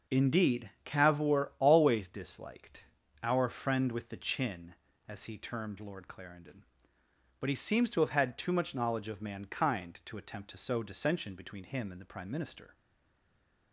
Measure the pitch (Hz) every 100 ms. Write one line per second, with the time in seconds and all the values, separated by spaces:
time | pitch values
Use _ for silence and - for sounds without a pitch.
0 | _ 131 135 160 165 120 113 _ - 147
1 | 147 147 151 143 - _ 135 165 151 113
2 | 95 101 90 - - 62 - - - _
3 | _ _ 117 127 123 - 135 131 131 117
4 | - 107 - - 123 87 85 - _ _
5 | - 104 - 107 - 117 107 101 104 95
6 | 90 - 90 87 85 98 _ _ _ _
7 | _ _ _ _ 135 135 - 220 240 -
8 | 147 147 131 - - 180 160 135 117 113
9 | 104 98 104 98 101 - 156 110 87 -
10 | - 104 - 107 98 - - 120 104 -
11 | 147 170 - 90 - 101 90 131 104 90
12 | 95 98 92 147 160 - - _ _ _
13 | _ _ _ _ _ _ _